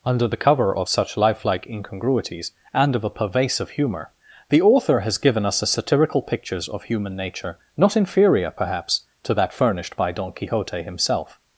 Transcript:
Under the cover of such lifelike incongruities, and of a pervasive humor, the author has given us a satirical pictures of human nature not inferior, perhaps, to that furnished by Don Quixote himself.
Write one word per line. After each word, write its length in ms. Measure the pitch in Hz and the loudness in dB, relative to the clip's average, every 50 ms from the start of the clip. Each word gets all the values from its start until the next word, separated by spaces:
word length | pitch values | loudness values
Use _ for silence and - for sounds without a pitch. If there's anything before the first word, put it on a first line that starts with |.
| _ | _
Under 240 | 127 127 120 120 | 0 0 2 2
the 100 | 107 104 | 0 -2
cover 380 | - - 143 151 131 113 98 - | 2 2 2 4 4 2 2 2
of 140 | - 90 | 0 -2
such 300 | - - - 101 - - | 0 0 -2 -2 -2 0
lifelike 500 | - 104 110 104 - - 110 92 90 - | 2 2 2 2 0 -2 -2 -2 -2 -4
incongruities, 840 | - 117 107 101 - 98 95 113 127 135 113 - - 101 85 82 - _ _ _ - | -10 -12 -12 -10 -12 -10 -4 -2 0 0 0 -2 -4 -10 -10 -12 -14 _ _ _ -6
and 220 | - 131 139 147 123 | 0 0 2 2 0
of 80 | 117 | 0
a 80 | 101 101 | -2 -4
pervasive 600 | - - 110 101 92 127 135 131 - - 95 - | -2 -2 -4 0 0 0 0 0 -2 -6 -6 -6
humor, 400 | - - 147 127 92 80 71 - _ _ _ - - - - _ | -2 -2 0 0 -2 -4 -8 -12 _ _ _ -20 -20 -20 -2 _
the 140 | 143 160 | 2 6
author 380 | 180 208 254 269 - - 139 110 | 6 6 6 6 4 4 2 2
has 180 | 95 107 101 - | 2 -2 -4 2
given 260 | - 143 117 113 101 | 2 2 2 4 0
us 160 | 101 - - | 0 -2 -2
a 60 | 104 | -2
satirical 560 | - - - - - 143 139 156 143 - 143 | -2 -2 -4 0 0 2 2 2 2 0 -4
pictures 460 | - - 120 - _ - 95 90 - - | -2 -2 -6 -4 _ -6 -6 -6 -6 -6
of 160 | - 98 - | -8 -10 -4
human 320 | - 117 107 101 98 95 | -4 -4 -2 -2 -4 -6
nature 420 | 95 95 92 - - - 90 85 _ _ _ _ | -6 -8 -8 -8 -8 -10 -10 -10 _ _ _ _
not 200 | - 175 208 - | 2 2 2 4
inferior, 540 | 220 196 - - 190 202 196 139 98 87 80 | 2 0 2 4 4 6 6 6 4 2 -2
perhaps, 520 | - - 101 90 95 85 - - - - _ _ _ _ - | -2 -4 -4 -4 -4 -6 -4 -4 -6 -6 _ _ _ _ -4
to 100 | - 113 | -2 0
that 180 | 104 95 90 | 0 0 -2
furnished 440 | - - 127 117 98 87 85 - - | 0 0 2 2 2 -2 -6 -8 -4
by 160 | - 92 90 | -2 -2 -2
Don 200 | 90 - 95 92 | -2 -6 -8 -8
Quixote 500 | - - - - 117 110 95 - - 90 | -8 -10 -6 -4 -2 -4 -2 -4 -6 -8
himself. 560 | 85 87 90 87 - - 120 87 78 - - _ _ _ _ | -8 -8 -6 -6 -2 -2 -2 -4 -4 -8 -16 _ _ _ _